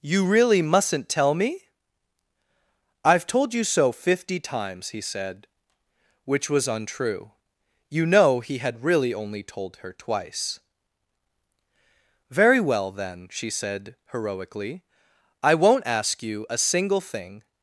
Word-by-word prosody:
"You 185 +6 +1
really 215 0 +5
mustn't 165 -3 +1
tell 145 -2 +3
me?" 255 - -3 1.4
"I've 175 0 +5
told 255 0 0
you 235 -1 0
so 160 - +3
fifty 180 +5 -2
times," 95 - -7
he 110 - -11
said. 95 0 -8 0.8
Which 140 +3 -1
was 140 -2 +1
untrue. 110 -3 -5 0.6
You 160 +2 -1
know 170 -8 +6
he 130 +3 -7
had 120 -2 -6
really 150 -7 +2
only 105 -1 -9
told 95 -2 -11
her - - -14
twice. - - -5 1.7
"Very 235 +8 +6
well, 100 - -1
then," 90 -2 -10
she 115 - -7
said 100 +1 -6 0.2
heroically, 105 - -8 0.6
"I 150 - +6
won't 210 +11 +5
ask 110 -2 -1
you 110 -2 -8
a 120 - -5
single 195 - +2
thing. 105 - -12
140 Hz, 130 wpm, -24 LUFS, -, 1.7 s, know